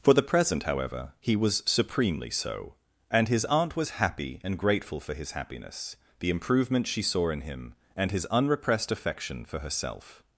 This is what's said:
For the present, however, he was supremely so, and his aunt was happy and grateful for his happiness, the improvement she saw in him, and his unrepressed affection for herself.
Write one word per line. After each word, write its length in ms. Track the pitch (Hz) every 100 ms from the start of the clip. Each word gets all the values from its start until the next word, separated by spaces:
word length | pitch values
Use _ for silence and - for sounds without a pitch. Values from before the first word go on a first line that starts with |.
For 120 | -
the 80 | 135
present, 400 | 135 175 170 76
however, 500 | - 67 65 62 67 _
he 160 | - 107
was 260 | 110 98 -
supremely 640 | - 113 - 110 73 60
so, 440 | - 60 52 50 - _ _ _
and 180 | 113 113
his 160 | 117 110
aunt 300 | 151 170 165
was 140 | 151
happy 500 | - 98 - 67 -
and 160 | 95 90
grateful 420 | 101 107 - 76
for 140 | -
his 180 | 76 76
happiness, 640 | 73 65 64 50 - - - _ _
the 100 | 87
improvement 560 | 85 - 127 123 127 113
she 160 | -
saw 280 | 98 92 85
in 120 | 76
him, 320 | 76 65 60 - _ -
and 140 | 95
his 140 | 98 82
unrepressed 680 | 117 143 143 - 110 -
affection 520 | 110 - - - 64
for 140 | 58 76
herself. 640 | 73 - 65 50 - - _